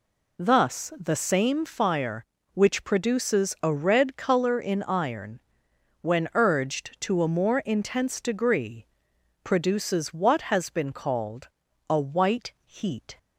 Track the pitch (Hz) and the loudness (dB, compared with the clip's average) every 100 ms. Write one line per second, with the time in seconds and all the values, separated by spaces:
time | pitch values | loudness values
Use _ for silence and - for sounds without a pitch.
0 | _ _ _ - 180 254 147 - - 311 | _ _ _ -4 4 4 4 -2 -12 -10
1 | 170 156 - 185 233 285 320 - 202 156 | -4 -2 0 2 2 0 -4 -2 0 0
2 | 123 110 - _ _ - 196 - - 202 | -2 -6 -12 _ _ 2 2 2 -2 0
3 | 226 247 - 208 196 - 160 143 170 233 | 0 -2 0 0 0 -2 -2 0 2 2
4 | 269 - - 254 247 240 - 196 - 185 | 2 -2 0 2 2 -2 -2 -4 -2 -2
5 | 147 110 104 117 _ _ _ _ _ _ | -2 -6 -10 -16 _ _ _ _ _ _
6 | 156 170 165 202 226 147 131 - - - | 0 0 2 2 4 2 -2 -6 -12 -12
7 | - 180 165 165 196 262 - 214 202 254 | -2 0 2 2 2 0 0 -2 -2 -2
8 | 254 - - 202 240 190 110 113 _ _ | -2 -4 -6 -2 0 0 -2 -12 _ _
9 | _ _ _ _ - 185 185 202 - 180 | _ _ _ _ 0 0 2 -2 -2 -2
10 | 147 160 202 311 - 196 - 175 139 - | -4 0 2 2 2 -2 0 -4 -4 -4
11 | 147 123 107 117 - _ _ _ - 156 | -2 -2 -4 -10 -18 _ _ _ 0 0
12 | 139 165 185 233 - _ _ - 202 113 | 0 0 2 0 -6 _ _ -6 -6 -6
13 | - - _ | -12 -20 _